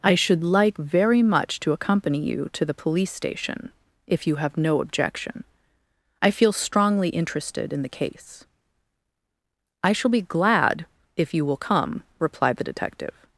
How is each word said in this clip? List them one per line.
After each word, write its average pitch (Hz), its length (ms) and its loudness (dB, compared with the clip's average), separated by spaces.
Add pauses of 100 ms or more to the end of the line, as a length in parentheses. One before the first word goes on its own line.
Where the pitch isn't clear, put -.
I 185 120 6
should 175 280 2
like 202 340 2
very 190 440 2
much 202 400 2
to 151 100 0
accompany 151 480 0
you 139 340 -4
to - 120 -2
the 151 80 -4
police 175 380 -2
station, - 600 -8 (360)
if - 180 -2
you 151 120 0
have 147 200 -4
no 156 240 2
objection - 640 -4 (800)
I 202 60 6
feel 214 240 4
strongly 202 560 0
interested - 640 -4
in 143 80 -4
the 131 80 -6
case." - 560 -10 (1400)
"I 190 80 4
shall 233 200 0
be 233 100 2
glad 175 640 2 (300)
if - 180 0
you 156 120 0
will 143 120 -2
come," - 460 -2 (160)
replied 127 380 0
the - 60 -4
detective. - 640 -8 (140)